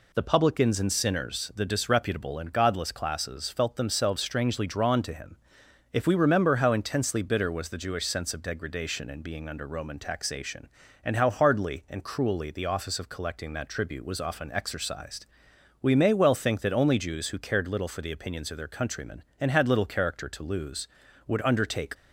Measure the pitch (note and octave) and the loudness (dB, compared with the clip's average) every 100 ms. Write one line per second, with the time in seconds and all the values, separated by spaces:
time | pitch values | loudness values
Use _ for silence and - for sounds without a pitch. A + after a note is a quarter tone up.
0 | _ - - D#3+ D#3 - A#2+ G2 G2 - | _ -4 2 4 6 4 2 4 0 0
1 | A2+ F#2 B1 - - G#2 G2+ G#2 - A#2+ | 0 0 -4 -8 -8 -4 -2 0 4 2
2 | G#2 E2 C#2 D2+ E2 A#2 A#2 F#2+ E2 - | 2 -4 -6 -6 -2 4 4 4 -6 -4
3 | D#2+ D2+ - C#2 - - A#2+ - A2+ - | -4 -4 -6 -6 -8 0 0 0 -2 2
4 | G#2+ G2 - B2 A#2+ - G2 G2+ A#2 B2 | 0 0 -2 0 0 0 -2 2 2 2
5 | - - - - _ - - _ _ A#2+ | 0 -8 -12 -18 _ -20 -20 _ _ 0
6 | E3 F#3 D3+ F3 E3+ B2+ B2+ A2+ - C#3+ | 2 6 6 6 6 4 4 4 2 0
7 | B2+ A#2 F2+ A2 F2+ E2 D#2+ F2 F#2 F2+ | 0 -2 0 2 2 -2 -6 -6 -4 -4
8 | - F#2 E2+ E2 F2 D#2+ D#2+ E2+ E2 - | -2 -2 -4 -6 -6 -6 -6 -6 -4 -6
9 | B1+ C#2+ E2 D#2+ D#2 D2+ C#2+ D#2+ D2+ C#2+ | -8 -10 -8 -8 -8 -8 -6 -6 -6 -8
10 | - E2 - C#2+ - - - _ - - | -8 -6 -6 -6 -8 -10 -16 _ -20 -10
11 | A#2+ A2 B2+ - D3+ A2 F2+ C#2 _ G2 | -4 2 2 6 6 6 0 -4 _ -10
12 | - - A#2+ F#2 D2+ D2+ F2+ F#2+ - - | -6 0 0 0 -4 -4 -2 -2 -2 -8
13 | F2 - E2+ - D#2+ D#2 C#2+ - F#2 C#2 | -8 -6 -6 -6 -8 -8 -6 -4 -4 -4
14 | A#1 F#2+ D#2 - D#2 - - - - - | -6 -6 -6 -6 -4 -4 -4 -6 -6 -8
15 | - - - _ - _ _ _ C3 C3 | -10 -14 -16 _ -20 _ _ _ 4 6
16 | F#3 G#3+ D#3+ B2 A#2+ G#2+ G2+ G2 D3 A#2+ | 6 8 6 6 2 0 0 4 4 4
17 | F2+ D#2+ - G2 - G#2 F2 G2+ F2+ - | 0 -4 -4 -6 0 0 0 -4 -4 -6
18 | E2 D#2 F#2 E2 D2+ D#2 D#2 - B2 - | -8 -8 -8 -8 -8 -8 -10 -4 -4 -4
19 | B1 G#1 - _ C3+ D3+ B2 B2 G2 - | -10 -14 -18 _ 0 2 4 4 2 0
20 | F2+ - C#2+ - D#2 G2 D2 - - _ | 0 -2 -10 -10 -4 -4 -4 -8 -12 _
21 | - - - A2 B2+ A2+ G#2+ - - - | -20 -18 -2 0 2 2 2 -2 -6 -10
22 | _ | _